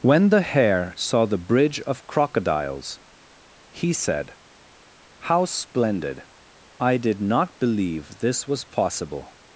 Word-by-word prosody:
When 155 +11 +6
the 210 -1 +6
hare 100 - +2
saw 115 -2 +2
the 105 -1 -1
bridge 125 - +2
of 135 -3 -6
crocodiles, 75 - -1 0.7
he 170 0 -2
said: - - -2 0.9
"How 170 +2 +2
splendid! 105 - -2 0.6
I 125 0 +3
did 110 -4 -1
not 115 - 0
believe 95 - -2
this 120 +3 -1
was 140 -3 -2
possible. - - -4
120 Hz, 120 wpm, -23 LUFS, 95-145 Hz, 0.9 s, When